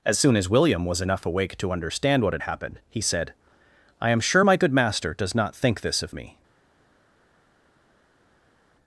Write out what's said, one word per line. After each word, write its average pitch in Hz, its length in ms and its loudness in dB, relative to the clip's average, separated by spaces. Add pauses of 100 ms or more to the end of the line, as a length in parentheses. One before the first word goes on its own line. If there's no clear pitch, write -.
As 107 120 0
soon 135 180 4
as 92 140 0
William 113 360 2
was 87 160 -2
enough 95 240 -2
awake 92 320 -2
to 92 140 -4
understand 101 520 0
what 90 100 0
had 76 100 -6
happened, - 380 -8 (100)
he 110 120 -6
said, 85 320 -4 (680)
"I 117 100 2
am 117 100 2
sure 185 240 4
my 190 140 6
good 156 160 2
master 113 400 0
does 98 200 -4
not 104 220 -2
think 120 260 0
this 80 220 -4
of 80 120 -12
me." 62 240 -14 (2500)